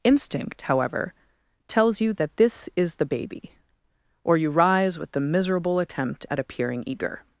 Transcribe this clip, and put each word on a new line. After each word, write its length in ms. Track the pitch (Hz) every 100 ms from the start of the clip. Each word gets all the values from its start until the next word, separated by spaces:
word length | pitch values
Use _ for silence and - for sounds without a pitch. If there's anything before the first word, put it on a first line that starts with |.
Instinct, 600 | 226 277 - - - -
however, 500 | - 131 127 - 180 _ _ _ _ _ -
tells 340 | 226 226 214
you 120 | 220
that 240 | 202 156 -
this 320 | 233 - -
is 200 | - 175
the 100 | -
baby, 480 | - 120 - - - _ _ _ _ _ _ _
or 140 | - 165
you 120 | 156
rise 480 | 151 175 190 190 165
with 140 | -
the 80 | 143
miserable 600 | 143 175 190 185 175 180
attempt 460 | 175 - 131 143 -
at 100 | 143
appearing 440 | - - 123 123
eager. 380 | - 131 - - _ _